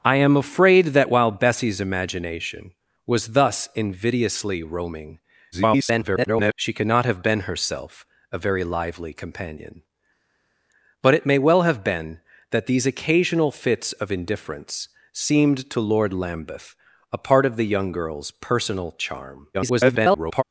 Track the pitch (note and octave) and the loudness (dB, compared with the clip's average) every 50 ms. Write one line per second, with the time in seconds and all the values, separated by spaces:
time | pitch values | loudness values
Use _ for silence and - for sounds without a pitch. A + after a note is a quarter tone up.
0 | - A#2+ C3 C#3 C#3+ C#3+ C#3+ C#3+ C3 - - - F#3 F#3+ F#3 F#3 F3+ D#3 C3+ C#3+ | 4 4 4 6 6 6 4 4 2 -2 2 4 6 8 8 6 4 4 2 2
1 | C3+ - A#2+ B2 A#2+ A2+ G#2 F#2+ B2 B2 A#2 - C3 A2+ G2 F#2+ G2+ F#2+ F#2+ F#2 | 2 4 2 2 2 2 0 2 2 2 2 2 -2 -4 -2 -2 -4 -4 -2 -4
2 | F#2 F2 - F2+ F2 E2+ E2 E2 - - - - D#2+ F#2 _ _ _ _ _ _ | -4 -4 -6 -8 -6 -6 -8 -8 -8 -10 -10 -12 -18 -20 _ _ _ _ _ _
3 | _ - A#2+ A2+ - A2+ A2 C#3 C#3 A#2+ A2+ - - - _ A2+ G#2+ G2+ F#2+ F2+ | _ -2 -2 -2 -2 0 2 2 2 2 0 -6 -10 -8 _ -6 -4 -4 -6 -4
4 | G#2 A#2+ B2 B2 A#2 G2+ - - - G2+ F#2+ E2+ D#2+ D#2 E2 F2 F2 F2 E2 D#2 | -4 -2 -2 0 -2 -2 -4 -4 -6 -6 -6 -6 -6 -8 -6 -6 -6 -6 -8 -12
5 | D#2 D2+ D#2+ _ _ _ _ _ _ _ - E2+ G#2 A2 A2 C#3 - - A#2 A2+ | -14 -16 -18 _ _ _ _ _ _ _ -4 0 2 2 2 2 2 0 -2 -2
6 | A2 - F#2+ F#2 G2 F#2+ A2 A2+ G#2 G#2 - - - - G#2+ - G#2+ G#2+ A#2 A#2+ | 0 -2 0 0 0 0 0 2 2 0 0 -2 -6 -6 -4 -2 0 2 2 2
7 | A#2 A#2+ G#2+ F2+ E2+ A2 G#2+ G#2+ F2+ F#2+ F2 - - - E2+ C2 C#2 C#2 - - | 2 0 -2 0 0 0 0 0 -2 -6 -6 -6 -4 -6 -6 -8 -10 -14 -18 -20
8 | - _ _ _ _ _ - F2+ E2+ G2+ F#2+ F#2 F2+ E2+ F2 E2+ E2+ E2+ E2 - | -20 _ _ _ _ _ -10 -6 -2 -2 -2 -2 -2 -2 -4 -4 -4 -6 -8 -10
9 | E2+ D#2+ D2+ - - E2+ E2 - G2 E2 D#2 - D2+ D2+ - E2+ _ _ _ _ | -12 -12 -12 -12 -14 -14 -10 -12 -12 -12 -12 -14 -16 -18 -20 -20 _ _ _ _
10 | _ _ _ _ _ _ _ _ _ _ _ _ _ _ _ _ _ _ _ _ | _ _ _ _ _ _ _ _ _ _ _ _ _ _ _ _ _ _ _ _
11 | - C3 C#3 - - C3+ C#3 C#3 C3 D#3 E3+ F#3 E3+ E3+ D3 G#2+ F#2+ A2 F2+ E2+ | 4 4 4 4 4 2 2 4 4 4 4 4 4 2 0 0 -2 -4 -2 -2
12 | D#2+ D#2+ D#2+ - _ _ _ _ _ _ - A2+ - - B2+ B2+ A#2 C3+ B2+ - | -6 -8 -12 -14 _ _ _ _ _ _ -4 -4 0 0 -2 0 0 -2 -4 -4
13 | - - D#3+ F3 F3+ - E3+ E3 D#3 C#3+ - - - B2+ A2+ - - - - _ | -2 2 2 2 2 2 0 0 0 0 -2 -2 0 0 0 0 -2 -12 -8 _
14 | G#2+ F#2+ G2+ F#2 F2 F2 G#2 - - - D2+ C#2+ C#2 - - - - _ _ _ | -6 -4 -4 -4 -2 -4 -6 -6 -6 -12 -12 -12 -10 -12 -12 -12 -12 _ _ _
15 | _ _ _ - - - D3+ D3 D3 C#3+ C#3+ C3+ C3 _ - B2 A2 G#2 A2 A2 | _ _ _ -8 -2 2 4 4 4 4 2 0 -4 _ -4 -2 0 2 2 2
16 | G#2+ G2 F#2+ F#2 F2+ F2 E2+ E2 D#2 - D#2 - - - _ _ _ _ _ _ | 2 0 -2 -4 -4 -6 -6 -8 -10 -12 -14 -14 -16 -20 _ _ _ _ _ _
17 | _ _ - - - - C3+ C3+ C3+ C3+ A2+ A2 A2+ G#2 G#2 G2 G2 F#2 E2+ F2 | _ _ -10 -10 2 4 4 6 6 4 0 -2 -2 0 0 0 0 -2 -4 -4
18 | E2+ D#2+ D#2 D2 D2 - _ _ - - B2 A#2 - - G#2 F#2+ F2+ E2 - - | -6 -6 -8 -8 -10 -14 _ _ -4 -2 0 0 0 -2 -4 -4 -4 -8 -8 -8
19 | - - - C2+ C2+ C2+ C2+ C2 C#2+ _ - F#2+ F#2 - B2 A#2 B2 C3 B2 A#2 | -8 -8 -8 -12 -12 -16 -18 -20 -20 _ -4 -4 0 0 2 4 4 4 4 4
20 | A2 - G2+ - D#2+ E2 - - C3 _ | 2 2 2 2 -2 -4 -2 -2 -2 _